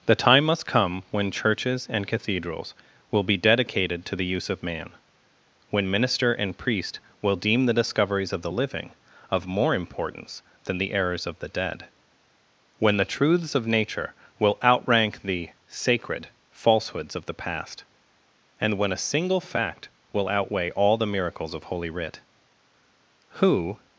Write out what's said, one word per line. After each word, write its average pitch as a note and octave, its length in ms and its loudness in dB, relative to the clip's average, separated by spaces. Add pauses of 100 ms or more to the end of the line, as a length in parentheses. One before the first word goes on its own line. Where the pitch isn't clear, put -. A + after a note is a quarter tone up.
The C#3 80 8
time C3+ 300 6
must D#3+ 200 -2
come F#2 460 2
when G2+ 180 0
churches B2+ 600 -2
and G#2 180 -2
cathedrals E2+ 680 -4 (380)
will G#2 120 4
be G2 140 2
dedicated F#2 680 2
to - 100 -4
the F#2 100 -2
use F2+ 240 -2
of F#2 140 -4
man; F2 320 -8 (760)
when G2+ 220 0
minister A#2+ 420 0
and G2+ 240 -4
priest - 420 -4 (220)
will G2+ 140 2
deem A2 320 2
the A#2 120 2
discoveries G2 540 0
of F2+ 80 -6
the E2+ 100 -4
living G2 440 -4 (360)
of F#2 160 0
more G#2 300 0
importance - 680 -6 (220)
than F#2 140 -4
the G2 160 -2
errors F2+ 320 0
of - 140 -8
the F#2 100 -8
dead; E2+ 380 -6 (880)
when G#2 180 4
the G2+ 80 2
truths D#3+ 500 2
of A#2 120 0
Nature A2 480 0 (260)
will G#2 240 4
outrank A#2+ 580 4
the F2+ 280 -4 (180)
"sacred" - 640 -4 (200)
falsehoods G#2+ 640 0
of E2+ 120 -6
the - 80 -8
past, - 500 -8 (760)
and G#2+ 200 0
when G2 160 0
a - 120 -6
single F3+ 360 -2
fact - 480 -6 (240)
will G2 160 0
outweigh G2 400 0
all G2+ 260 4
the A2 160 -2
miracles E2+ 420 -4
of D#2 100 -10
Holy E2+ 260 -6
Writ. E2 320 -8 (1200)
Who G#2 380 2 (200)